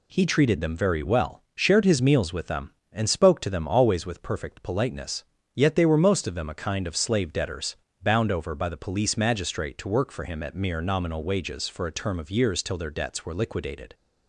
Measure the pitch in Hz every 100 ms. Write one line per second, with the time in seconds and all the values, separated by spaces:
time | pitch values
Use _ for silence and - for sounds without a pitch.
0 | _ - 185 - 135 78 80 80 98 82
1 | 73 120 - - _ - - 208 190 143
2 | 131 143 87 90 - 76 69 _ _ 98
3 | 110 - 190 170 101 92 76 110 123 90
4 | 87 82 - 107 78 - - 92 123 71
5 | 65 - _ _ _ - 147 151 165 156
6 | 185 185 - 87 76 76 107 98 87 -
7 | - 107 85 90 76 69 - - _ _
8 | 101 110 110 87 82 73 87 80 - 95
9 | 107 - 110 110 85 - 76 - 98 113
10 | 139 - 76 80 76 80 95 82 87 95
11 | 87 80 80 98 78 65 - - 85 -
12 | 110 90 78 101 123 85 - 90 80 76
13 | 71 - - 85 113 90 71 69 64 -
14 | _ _